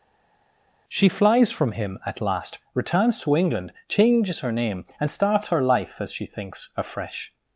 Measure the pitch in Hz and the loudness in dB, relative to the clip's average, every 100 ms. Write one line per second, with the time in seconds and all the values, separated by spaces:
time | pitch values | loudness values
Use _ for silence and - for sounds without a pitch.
0 | _ _ _ _ _ _ _ _ _ - | _ _ _ _ _ _ _ _ _ 2
1 | 190 - 208 240 240 - 127 98 101 95 | 2 4 4 6 2 2 -2 -2 -6 -6
2 | - - 104 92 - - _ 127 - 175 | -8 -4 -2 -2 -6 -12 _ -4 0 2
3 | 240 220 - 147 180 110 92 - _ - | 2 0 0 2 2 -2 -6 -14 _ 2
4 | 233 233 190 - 127 113 117 92 - _ | 4 4 2 -2 -2 -2 -2 -4 -10 _
5 | 147 - 202 208 - 160 131 120 92 - | -4 0 0 0 0 0 2 2 0 -8
6 | 101 - 98 - 98 - - - - - | -8 -6 -8 -8 -10 -10 -8 -6 -6 -6
7 | 92 - - _ _ | -8 -10 -14 _ _